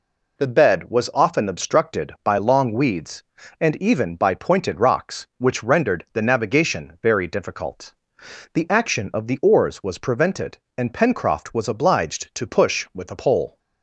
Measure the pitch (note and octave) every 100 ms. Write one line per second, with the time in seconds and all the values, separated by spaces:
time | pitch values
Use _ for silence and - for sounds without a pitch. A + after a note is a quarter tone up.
0 | _ _ _ _ C#3 A#2+ C3+ F#2 - A#2+
1 | A#2 C3+ E3+ - G2+ F2 - D3+ D#3+ F#2
2 | C#2+ - A2 G2+ G#2+ C3+ B2+ G#2+ C#3+ F2
3 | - - _ _ - _ E3 - G3 F#3+
4 | F#2 F2 G2+ F#2 - F#3 G#2 E2+ B2 F#2+
5 | - - - _ B2+ - A2 E3 A#2+ F2
6 | - A2 A2 B2+ G#2+ C#3 E3 F2 D2 -
7 | A#2 G#2 F2 G2+ F#2 - D2+ - - _
8 | _ _ - - - D#3+ E3 G#3 A#3 -
9 | F#2+ A2 A2+ C3 F#3 F#3+ E2 - G2 F2+
10 | - A#2+ F3 F#3 C#2 - _ - A#2+ -
11 | B2 - G#2+ D#2 - A#2 A2 G#2+ D#3+ C#3+
12 | D#2+ - - - A2+ - D3 - - F2+
13 | F2+ G2+ D3 G#2 - _ _ _